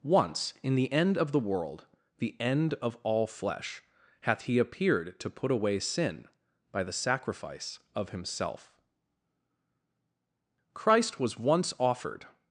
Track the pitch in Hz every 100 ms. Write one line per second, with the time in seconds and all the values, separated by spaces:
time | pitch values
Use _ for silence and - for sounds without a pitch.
0 | 139 180 92 78 - - 131 131 131 147
1 | 185 196 156 143 104 95 78 78 - _
2 | _ _ - - 120 139 160 147 120 113
3 | 110 110 110 - 98 - - - _ _
4 | _ _ - 113 - 120 117 - 190 104
5 | 85 - 104 - 131 123 104 98 - -
6 | 147 73 - _ _ _ _ 98 92 -
7 | 123 131 - 98 78 69 - - _ 107
8 | 95 95 82 - 92 - - _ _ _
9 | _ _ _ _ _ _ _ _ _ _
10 | _ _ _ _ _ _ _ - - 127
11 | 123 - 123 - 120 165 180 - 127 120
12 | - - - _ _